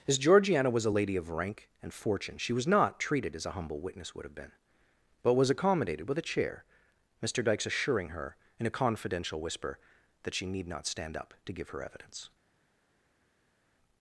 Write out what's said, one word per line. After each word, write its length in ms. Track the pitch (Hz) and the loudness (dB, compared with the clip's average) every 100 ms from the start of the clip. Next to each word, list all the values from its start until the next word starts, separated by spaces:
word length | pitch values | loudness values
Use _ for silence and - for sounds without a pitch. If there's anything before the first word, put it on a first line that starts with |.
| - | 2
As 100 | 135 | 2
Georgiana 540 | 143 202 202 156 131 | 8 8 8 4 4
was 140 | 117 | 2
a 60 | 107 | 2
lady 280 | 104 101 95 | 2 2 -2
of 120 | 82 | -2
rank 380 | 80 92 110 - _ | -4 -4 -6 -16 _
and 100 | 85 | -12
fortune 460 | - - 98 - - | -6 -2 -2 -4 -8
she 160 | - | -2
was 120 | 120 135 | 0 4
not 340 | 208 113 - | 4 4 0
treated 360 | - 147 90 80 | -2 -2 -2 -6
as 100 | 85 | -6
a 60 | |
humble 280 | 90 78 73 | -6 -6 -6
witness 360 | 92 - 82 80 | -6 -8 -12 -12
would 80 | |
have 120 | 73 73 | -12 -12
been, 160 | 69 _ _ _ _ _ _ _ | -16 _ _ _ _ _ _ _
but 120 | 120 | 4
was 160 | 127 131 | 6 4
accommodated 580 | 135 190 180 101 76 101 | 4 4 4 2 -2 -4
with 100 | 143 | -4
a 120 | - | -2
chair, 340 | - 85 - - _ _ _ _ _ | -2 -2 -4 -18 _ _ _ _ _
Mister 200 | 113 - | -4 0
Dykes 240 | 113 107 110 | 2 0 0
assuring 440 | - - 113 85 | -2 0 0 -2
her, 280 | 80 69 - _ _ | -8 -8 -10 _ _
in 80 | 113 | -4
a 80 | |
confidential 680 | - 127 107 110 90 - 78 | 2 0 2 -2 -4 -4 -6
whisper, 360 | 82 - 69 67 _ _ _ _ | -6 -6 -8 -10 _ _ _ _
that 100 | - | -8
she 120 | - 92 | -6 -4
need 240 | 95 85 | -4 -6
not 160 | 78 - | -6 -6
stand 320 | - 78 78 | -6 -6 -8
up 160 | - - - | -10 -14 -12
to 60 | |
give 180 | 85 78 | -10 -8
her 140 | 69 | -8
evidence. 460 | 65 - - - - _ _ _ _ _ _ _ _ _ _ _ _ _ _ _ _ _ | -10 -12 -16 -16 -16 _ _ _ _ _ _ _ _ _ _ _ _ _ _ _ _ _